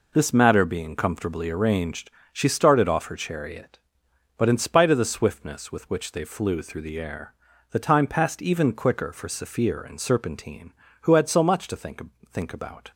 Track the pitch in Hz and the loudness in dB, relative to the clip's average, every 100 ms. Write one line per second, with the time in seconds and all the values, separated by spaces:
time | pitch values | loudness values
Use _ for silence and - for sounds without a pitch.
0 | _ 123 - 120 120 104 87 87 78 80 | _ 0 2 6 6 6 2 -2 -6 -4
1 | 95 82 87 82 82 85 110 98 85 - | -2 -2 -6 -6 -4 0 0 2 -2 -8
2 | - _ _ - 139 - 160 135 90 80 | -14 _ _ -2 -2 4 6 6 4 0
3 | - - - 80 76 85 - _ _ _ | -4 -12 -10 -10 -10 -14 -18 _ _ _
4 | _ _ _ - 113 120 - 165 170 139 | _ _ _ 0 0 2 2 4 4 2
5 | 110 - 107 - 78 71 - - - - | 0 0 0 0 -14 -14 -12 -14 -8 -8
6 | - 82 76 - 101 85 76 80 78 80 | -6 -10 -10 -4 -2 -2 -6 -12 -10 -10
7 | 78 76 76 _ _ _ _ 113 - 151 | -10 -12 -16 _ _ _ _ -6 2 2
8 | 143 - 160 - 175 170 143 - 131 117 | 2 -2 -4 -4 -4 0 0 2 -2 -2
9 | 78 - 87 - - - 113 80 - 76 | -8 -10 -12 -10 -8 -2 -2 -2 -10 -12
10 | - 120 87 78 - 73 85 _ _ _ | 0 0 0 -10 -14 -16 -20 _ _ _
11 | - 160 156 175 165 185 - - - 73 | 4 4 4 2 2 0 -4 -12 -12 -14
12 | 76 _ _ - 85 73 73 - - | -18 _ _ -8 -8 -10 -12 -12 -20